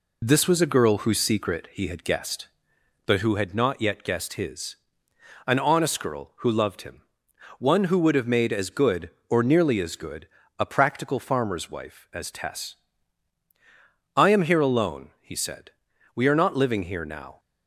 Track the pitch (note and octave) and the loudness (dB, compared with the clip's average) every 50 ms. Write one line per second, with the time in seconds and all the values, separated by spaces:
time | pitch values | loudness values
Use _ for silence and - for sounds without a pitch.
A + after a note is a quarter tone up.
0 | _ _ _ _ A#2 A2+ D3 D3+ - - F3+ D#3+ F3 C#3+ C#3 B2+ A#2+ A2 G#2 G2 | _ _ _ _ 2 4 4 4 6 2 2 2 2 2 4 4 6 6 4 2
1 | - A2+ G#2 - - - A2 G2+ - - F2 E2 - - _ - G2 E2+ E2+ E2 | 0 0 0 0 0 0 0 -2 0 -4 -6 -6 -8 -14 _ -8 -6 -6 -8 -8
2 | _ - E2+ - - - - - - _ _ _ _ _ _ _ _ _ _ _ | _ -4 -4 -2 -2 -8 -10 -10 -12 _ _ _ _ _ _ _ _ _ _ _
3 | _ - G#2 F#2 G2+ A2+ G#2 G2+ G#2 F2+ F#2 A2 A#2+ C3 C#3 - G#2+ G#2 G2 - | _ 0 0 2 2 0 0 0 -2 -4 -2 0 0 0 0 -2 -4 -4 -4 -4
4 | _ - F#2 E2 - - - - G2 D2 C2 - - - - _ _ _ _ _ | _ -6 -6 -6 -6 -10 -8 -8 -8 -8 -8 -12 -14 -14 -14 _ _ _ _ _
5 | _ _ _ _ _ - - - - - B2+ C3+ C#3 D3 D#3+ E3 E3 D3 - - | _ _ _ _ _ -20 -20 -12 -2 -2 -2 0 2 2 2 2 2 -2 -4 -6
6 | - E2+ D2+ C#2+ C#2+ _ _ _ - B2 A2 A2+ G#2+ G#2 - - - B1+ B1+ C#2 | -6 -8 -8 -10 -12 _ _ _ -2 0 0 2 0 -2 -4 -10 -18 -18 -20 -20
7 | _ _ _ _ _ _ _ _ - - - _ A#2+ C3 E3 G3+ G3+ D#3+ F#3 F#3 | _ _ _ _ _ _ _ _ -20 -20 -16 _ 0 2 2 2 2 2 2 2
8 | D#3+ D#3+ D3 C#3 A2+ A#2+ B2 A#2+ A#2 A2+ A#2 G2+ F#2+ F#2 _ - C#3 B2 F#2 E2+ | 4 4 2 2 0 2 0 2 2 0 -2 -4 -4 -6 _ 0 2 2 2 -2
9 | D#2+ D#2+ _ _ _ _ A#2+ A#2 A#2 B2+ D3+ F3 E3+ D3 A#2+ G2+ F2 D#2+ - _ | -8 -12 _ _ _ _ 0 2 4 4 4 4 4 2 2 0 -2 -4 -6 _
10 | - D2+ C#2+ D#2 - _ _ _ _ _ _ - G#2 - - - C#3 C#3+ - - | -10 -12 -12 -14 -16 _ _ _ _ _ _ -6 -6 -2 2 2 2 2 2 -8
11 | D3 - C#3+ A#2 - - C3+ B2+ A#2 G#2 F#2 D#2+ - - - C#2 C2 - - - | -8 -6 -6 -6 -2 -2 -2 -2 0 -2 -4 -6 -6 -10 -12 -12 -12 -14 -18 -20
12 | _ _ - F2 D#2+ - - - - D#2 - - - - - _ _ _ _ _ | _ _ -12 -10 -10 -10 -10 -8 -10 -8 -8 -10 -14 -14 -16 _ _ _ _ _
13 | _ _ _ _ _ _ _ _ _ _ _ _ _ _ _ _ _ _ _ _ | _ _ _ _ _ _ _ _ _ _ _ _ _ _ _ _ _ _ _ _
14 | _ _ _ C3+ D3+ F#3+ G#3+ G#3 E3+ D3 F3 D#3+ D3 C3+ B2 A#2 G#2+ F2+ D2 C2+ | _ _ _ 4 6 6 6 4 2 2 2 2 2 2 2 2 0 0 -4 -8
15 | C2+ D2 _ _ _ _ - - - - C#2+ - _ - _ _ _ _ _ _ | -16 -18 _ _ _ _ -8 -8 -8 -8 -8 -14 _ -20 _ _ _ _ _ _
16 | _ _ _ A#2 B2 C#3 D3 D#3 F3 F#3+ - C3+ C3+ B2+ A#2 G2+ F2+ E2+ G2 E2+ | _ _ _ 0 2 2 4 4 2 2 2 0 0 0 0 -4 -4 -6 -6 -8
17 | D#2+ D2+ D#2 D2 C2+ C2+ - _ _ _ _ _ _ | -8 -8 -10 -12 -14 -16 -20 _ _ _ _ _ _